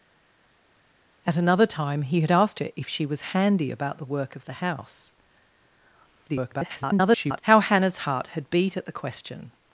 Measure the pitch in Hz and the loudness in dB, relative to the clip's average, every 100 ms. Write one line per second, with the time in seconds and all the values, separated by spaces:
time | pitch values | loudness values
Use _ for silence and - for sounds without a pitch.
0 | _ _ _ _ _ _ _ _ _ _ | _ _ _ _ _ _ _ _ _ _
1 | _ _ - 156 175 185 220 - 143 143 | _ _ -2 2 4 4 4 2 -2 -2
2 | 135 170 156 175 208 - 131 - 131 - | 0 0 4 4 4 0 -8 -6 -8 -4
3 | 147 147 - 190 202 196 135 117 143 - | -4 -4 -2 0 2 2 0 -4 -6 -6
4 | 131 143 131 131 - 123 180 135 110 - | -6 -4 -6 -10 -16 -6 -6 -6 -10 -18
5 | - _ _ _ _ _ _ _ _ _ | -20 _ _ _ _ _ _ _ _ _
6 | _ _ _ 139 123 139 - - 135 196 | _ _ _ -4 -4 -6 -8 -6 0 2
7 | 185 233 147 - - 220 190 202 190 180 | 4 4 2 -2 6 6 6 2 2 -2
8 | - 131 - 165 135 175 190 185 - - | -2 -2 -4 -8 -2 0 0 -2 -10 -10
9 | 135 - - - 117 _ _ | -8 -8 -12 -14 -16 _ _